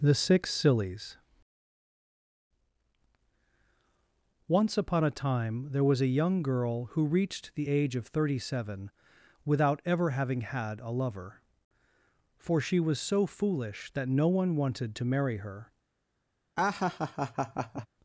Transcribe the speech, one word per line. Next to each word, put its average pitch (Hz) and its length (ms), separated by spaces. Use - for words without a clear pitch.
THE 143 120
SIX - 360
SILLIES 107 640
Once 202 280
upon 175 280
a 147 80
time 123 580
there 139 140
was 139 180
a 131 160
young 180 240
girl 123 520
who 156 120
reached 180 480
the 147 160
age 143 300
of 117 100
thirty 147 320
seven 101 540
without 147 400
ever 175 260
having 127 320
had 110 360
a 117 120
lover, 113 500
for 165 240
she 180 180
was 160 220
so 202 260
foolish 143 680
that 135 140
no 139 220
one 185 260
wanted 127 400
to 120 100
marry 127 340
her. 101 340